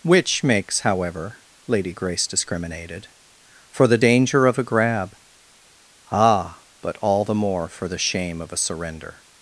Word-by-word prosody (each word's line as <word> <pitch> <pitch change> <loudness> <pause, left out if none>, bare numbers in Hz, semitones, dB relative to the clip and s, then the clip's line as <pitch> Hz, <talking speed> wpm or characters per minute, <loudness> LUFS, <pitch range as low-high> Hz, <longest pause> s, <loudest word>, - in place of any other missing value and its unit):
"Which 180 0 +4
makes, 110 - +1
however," 90 -5 -4 0.2
Lady 90 -3 -2
Grace 90 -1 -2
discriminated, 85 -1 -5 0.6
"for 135 - +4
the 120 -1 +4
danger 130 +3 +5
of 125 0 +3
a 130 - 0
grab." 110 -3 0 1.0
"Ah, 100 -5 +2 0.2
but - - -7
all 100 0 +1
the 110 - -3
more 95 -5 -2
for - - -9
the - - -8
shame 85 -2 -2
of 80 - -13
a - - -7
surrender! 80 -1 -5
100 Hz, 145 wpm, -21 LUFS, 85-115 Hz, 1.0 s, danger